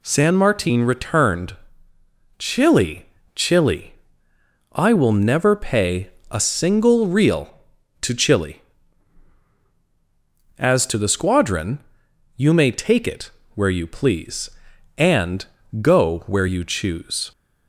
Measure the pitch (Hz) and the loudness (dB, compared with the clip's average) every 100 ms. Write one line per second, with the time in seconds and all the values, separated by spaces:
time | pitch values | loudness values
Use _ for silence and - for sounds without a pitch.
0 | - - 151 185 196 208 120 120 120 123 | -4 0 2 2 2 0 -2 0 0 -4
1 | - 160 120 85 92 - - - _ _ | -2 0 0 -2 -8 -14 -20 -20 _ _
2 | _ _ _ _ - - 311 220 85 - | _ _ _ _ -6 2 4 4 2 -6
3 | _ _ _ - - 175 143 78 - - | _ _ _ -8 0 2 2 -2 -8 -20
4 | _ _ _ _ _ _ _ - 196 220 | _ _ _ _ _ _ _ -2 2 4
5 | 123 104 104 147 208 208 - 117 90 90 | 2 2 2 2 0 0 -2 -2 0 -4
6 | 98 _ - 107 - - 165 214 233 233 | -8 _ -10 -6 -4 -2 -2 2 2 2
7 | 208 190 156 78 71 _ _ _ _ _ | 2 2 2 0 -6 _ _ _ _ _
8 | - 120 - 120 76 80 _ _ _ _ | -8 -4 2 2 0 -14 _ _ _ _
9 | _ _ _ _ _ _ _ _ _ _ | _ _ _ _ _ _ _ _ _ _
10 | _ _ _ _ _ - 123 127 - 110 | _ _ _ _ _ -4 -2 0 -2 -2
11 | 101 - 175 269 143 87 82 143 _ _ | -2 -2 0 2 2 -2 -4 -8 _ _
12 | _ _ _ - 143 165 135 - - 233 | _ _ _ 0 2 4 2 0 0 0
13 | - - - _ _ - 98 90 82 - | 0 -10 -18 _ _ -2 0 0 -4 -2
14 | 139 85 - - - - - _ _ - | 0 0 -6 -12 -12 -16 -20 _ _ 0
15 | 175 139 87 92 - _ _ 110 110 180 | 2 2 -2 -6 -10 _ _ -2 2 4
16 | 85 85 - 98 92 92 82 - 98 82 | 2 -2 -4 -2 0 -2 -6 -6 -6 -6
17 | - - - _ _ _ | -8 -10 -10 _ _ _